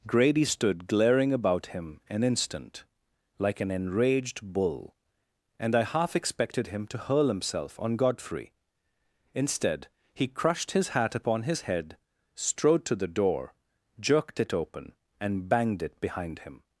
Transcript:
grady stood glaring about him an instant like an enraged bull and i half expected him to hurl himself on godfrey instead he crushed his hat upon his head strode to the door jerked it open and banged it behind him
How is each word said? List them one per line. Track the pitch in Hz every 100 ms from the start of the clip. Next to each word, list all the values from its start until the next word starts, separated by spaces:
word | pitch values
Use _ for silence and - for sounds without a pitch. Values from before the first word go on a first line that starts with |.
| -
grady | 117 135 147
stood | 147 - 110 87 90
glaring | 104 113 131 135
about | 131 101 90 -
him | 92 82 76 _
an | 104
instant | 123 120 - 78 60 - - _ _ _ _ _
like | 101 -
an | 98
enraged | 92 92 95 127 131 123 -
bull | 101 92 92 67 50 _ _ _ _ _ _ _
and | 113
i | 117
half | 110 156 170
expected | 175 - - 117 - 113
him | 104 107
to | 117
hurl | - 139 143
himself | 95 - 87 71 -
on | 113 113
godfrey | 127 127 - 80 53 _ _ _ _ _ _ _ _
instead | - 139 - 98 76 - _ _
he | - 131
crushed | - 165 170 -
his | 196 185
hat | 131 113
upon | 113 - 113
his | 117 165
head | - 87 80 - _ _ _
strode | - - - 147 165
to | -
the | 107 92
door | 85 98 73 64 _ _ _ _ -
jerked | 107 147 - -
it | 113
open | 90 78 71 - _ _ _
and | 104 98 92
banged | 120 117 95
it | 80 _
behind | 92 - 80 78
him | 76 65 _ _